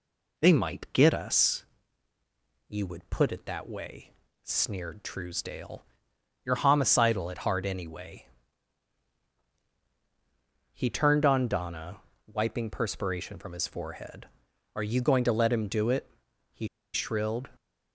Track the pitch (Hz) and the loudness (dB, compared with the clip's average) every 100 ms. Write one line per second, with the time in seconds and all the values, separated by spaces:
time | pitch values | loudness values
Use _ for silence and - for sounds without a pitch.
0 | _ _ _ _ 180 151 82 80 - - | _ _ _ _ 6 6 2 -4 -4 6
1 | 151 80 101 - - - - _ _ _ | 6 6 0 2 2 -2 -12 _ _ _
2 | _ _ _ _ _ _ _ 104 92 85 | _ _ _ _ _ _ _ -6 -4 -8
3 | - - 139 90 - 87 - 101 85 - | -8 0 0 0 -8 -10 -8 -10 -10 -14
4 | - _ _ _ - - - 95 85 95 | -20 _ _ _ -6 -4 -2 -4 -6 -8
5 | - - 87 87 - 80 85 101 _ _ | -10 -8 -6 -6 -8 -10 -10 -14 _ _
6 | _ _ _ _ - 127 139 147 131 - | _ _ _ _ -2 2 4 6 4 4
7 | 117 104 87 90 - 95 95 95 82 82 | 4 2 -2 -4 -2 0 -2 -4 -8 -10
8 | 90 85 - _ _ _ _ _ _ _ | -12 -16 -20 _ _ _ _ _ _ _
9 | _ _ _ _ _ _ _ _ _ _ | _ _ _ _ _ _ _ _ _ _
10 | _ _ _ _ _ _ _ _ 123 - | _ _ _ _ _ _ _ _ -4 2
11 | 147 147 147 135 123 95 87 82 82 98 | 4 4 4 2 2 -2 -4 -8 -10 -14
12 | - _ - 107 110 123 113 - 110 - | -20 _ -8 -2 -2 -2 -6 -4 -4 -2
13 | 98 90 - - 92 87 - 85 80 - | -4 -4 -6 -12 -12 -8 -8 -6 -8 -10
14 | - - - _ _ _ _ - 107 123 | -12 -14 -18 _ _ _ _ -6 -2 0
15 | 123 131 120 110 113 117 104 110 110 131 | 4 4 4 2 2 2 0 0 2 0
16 | - _ _ _ _ _ 107 _ _ - | -4 _ _ _ _ _ -8 _ _ -8
17 | - 107 107 117 135 - _ _ _ | -4 -2 -2 -4 -8 -18 _ _ _